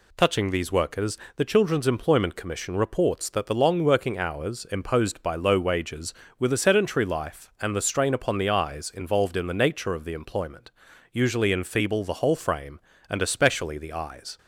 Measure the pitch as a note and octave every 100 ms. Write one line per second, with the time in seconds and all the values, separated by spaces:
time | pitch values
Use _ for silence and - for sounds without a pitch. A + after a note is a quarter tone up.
0 | _ - E3+ - G2 F#2 F2 F2+ D#2+ -
1 | G#2+ - - - C#3+ G#3+ F#3+ D#3+ B2+ A#2+
2 | - C#3+ F2+ - F2+ D#2+ - F#2 A2 -
3 | B2+ E2+ - G#2 - A2 D3 F3 D3 C3
4 | C3 F#2 F2 D2 F2 A#2+ - G2 - B2
5 | G#2+ - F2 E2 F#2+ G2 F2+ F2 E2 D2+
6 | E2+ - - _ B2 C3 G3 G3+ G3 -
7 | G2+ D#2+ D2+ - - _ G#2+ G2+ - -
8 | C3+ C3 - G2+ G2 G#2 D#2 D2 - -
9 | F2 G2+ G2 F2+ F2 F#2 C#3 D#3+ - E2+
10 | D#2+ D#2+ D#2 G#2 D#2+ C#2+ - _ - -
11 | _ A#2 B2 A#2 G#2 F#2 F2+ A2+ G#2 G#2+
12 | F#2 E2+ C3 D#3+ - D2+ C#2+ D2 _ _
13 | _ G2+ F#2 - C#3 - E2 D2+ D2+ D#2+
14 | D2+ C2 - -